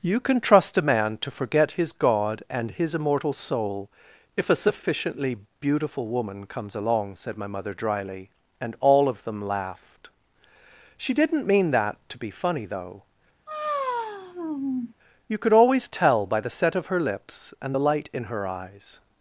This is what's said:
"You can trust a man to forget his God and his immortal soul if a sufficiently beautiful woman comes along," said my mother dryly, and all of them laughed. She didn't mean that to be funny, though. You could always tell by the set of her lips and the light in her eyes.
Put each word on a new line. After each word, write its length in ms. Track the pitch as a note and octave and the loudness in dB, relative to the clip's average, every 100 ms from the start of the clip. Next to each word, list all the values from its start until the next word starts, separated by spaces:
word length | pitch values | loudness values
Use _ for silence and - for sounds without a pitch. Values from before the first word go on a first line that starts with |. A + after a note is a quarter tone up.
"You 160 | F3 A3 | 0 -2
can 200 | - B3+ | 0 0
trust 400 | - G3+ - - | 8 8 8 0
a 80 | D3 | 4
man 320 | A2+ G#2+ G#2+ | 2 2 -2
to 100 | - | -8
forget 420 | - C3 D3+ D3+ | -6 0 2 2
his 200 | - E3 | 0 -4
God 520 | - C3+ G#2+ G#2 A2 - | 2 2 4 0 -4 -6
and 220 | B2+ A2+ | -4 -4
his 240 | - E3 | -2 -2
immortal 380 | D#3+ D3+ C#3+ D3+ | 0 0 0 -2
soul 580 | C3 - B2+ G#2 G2 G2 _ - _ _ | -6 -4 -2 -2 -6 -10 _ -20 _ _
if 140 | - F#3+ | -6 0
a 60 | |
sufficiently 840 | E3 - - - D3 F3 - C3+ A2+ G2+ _ | 2 2 0 -4 -4 -4 -4 -4 -4 -12 _
beautiful 480 | C#3+ D3 D3+ - A2+ | -2 0 -2 -6 -4
woman 400 | B2 G#2+ G2 G2 | -2 -4 -8 -10
comes 280 | - G#2 | -10 -8
along," 420 | G#2+ G#2+ A2+ G2+ F#2+ | -4 0 0 0 -10
said 200 | - G#2 | -10 -8
my 80 | |
mother 300 | G2+ G2 G2 | -8 -6 -8
dryly, 560 | F#2 A2+ G#2 G2 F#2+ F#2+ _ _ _ | -4 -2 -2 -4 -12 -16 _ _ _
and 160 | A#2+ - | -10 2
all 260 | C#3 C#3 C#3 | 6 6 4
of 160 | G#2 | -2
them 220 | - G#2 G2+ | -8 -6 -4
laughed. 600 | G2+ F#2+ F2+ _ _ - _ _ _ _ _ _ - _ _ | -4 -6 -12 _ _ -20 _ _ _ _ _ _ -20 _ _
She 160 | - | -2
didn't 320 | B3+ D#4 D#4 | 2 2 2
mean 240 | F#3 G3+ F3 | 2 4 4
that 280 | B2 G#2 - _ | 2 0 -6 _
to 80 | - | -10
be 140 | A2 | -10
funny, 340 | - F3+ D#3 | -4 -4 -2
though. 380 | G#2 G2 F2+ G2+ _ _ _ _ - D#5 D5+ C#5+ C5 A#4+ A4 G4+ F#4 F4+ D#4+ C#4+ C4+ B3+ A#3 _ _ _ _ | -6 -8 -8 -14 _ _ _ _ -14 -8 -4 -4 -4 -4 -6 -12 -14 -10 -8 -4 -4 -4 -6 _ _ _ _
You 100 | G#3+ | -2
could 160 | A3+ | 6
always 340 | A3 A#3+ C4 - | 8 8 4 0
tell 380 | - E3 A#2 G2 | 2 4 4 2
by 140 | A2 | 0
the 100 | A2+ | -2
set 240 | - E3+ | 0 0
of 140 | F3+ D3+ | 0 -2
her 120 | F#3 | 0
lips 540 | C3+ G2 - - - - | 0 -2 -8 -14 -14 -10
and 140 | C3+ | -4
the 80 | C3+ | 2
light 280 | C#3+ D3+ - | 2 2 -4
in 120 | C3 | -8
her 220 | G#2+ A2 F#2+ | -6 -4 -4
eyes. 540 | F#2 F#2 G2 - - _ _ | -6 -10 -16 -18 -18 _ _